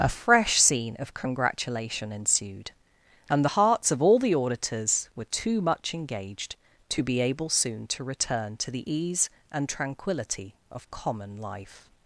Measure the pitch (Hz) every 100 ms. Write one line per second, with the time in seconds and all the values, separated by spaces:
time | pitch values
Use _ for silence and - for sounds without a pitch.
0 | - - - 233 214 - - 131 113 113
1 | - - 135 127 123 - - 117 113 -
2 | 107 104 104 - 104 98 - _ _ _
3 | _ - - 143 143 - 214 233 - 131
4 | 165 240 254 156 123 120 - 113 110 -
5 | - - 110 - 226 226 170 - - 165
6 | 151 104 98 104 - - _ _ _ -
7 | 127 123 123 143 160 - 123 110 113 -
8 | 131 131 - 120 107 107 - 123 - 156
9 | 175 180 - - _ - 143 - 139 135
10 | - - 107 - 98 _ _ 123 - -
11 | 156 113 101 101 107 98 98 - - _